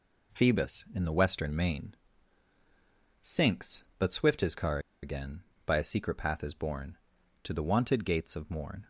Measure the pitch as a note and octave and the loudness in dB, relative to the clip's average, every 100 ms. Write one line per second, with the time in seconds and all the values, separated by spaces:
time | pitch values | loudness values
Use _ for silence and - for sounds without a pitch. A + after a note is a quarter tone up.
0 | _ _ _ - B2 G2 C2 - - - | _ _ _ 4 6 6 2 -2 -4 -4
1 | E2 D#2+ F#2+ - D2+ D2+ F2 D2 - - | 0 4 4 2 -2 0 0 -2 -8 -16
2 | _ _ _ _ _ _ _ _ _ _ | _ _ _ _ _ _ _ _ _ _
3 | _ _ - - D3 F2+ - - - _ | _ _ -2 4 4 2 -2 -4 -6 _
4 | F#2+ - D3+ - E2+ - D#2+ D2 - _ | 0 2 2 2 -2 0 -2 -2 -6 _
5 | C#2+ C#2+ C#2 D#2+ - _ - D2+ - G#2+ | -8 -8 -8 -10 -16 _ 0 2 2 0
6 | - - D#2 D#2 D2+ - D#2 C#2 C#2+ F2 | -2 -2 -4 -4 -6 -4 -4 -4 -8 -14
7 | _ _ _ _ - E2+ D#2 G#2+ B2+ B2+ | _ _ _ _ -6 -4 0 0 2 -2
8 | G2 E2 - E2+ D2+ D#2+ D2 - | 0 -2 -2 -8 -6 -8 -6 -10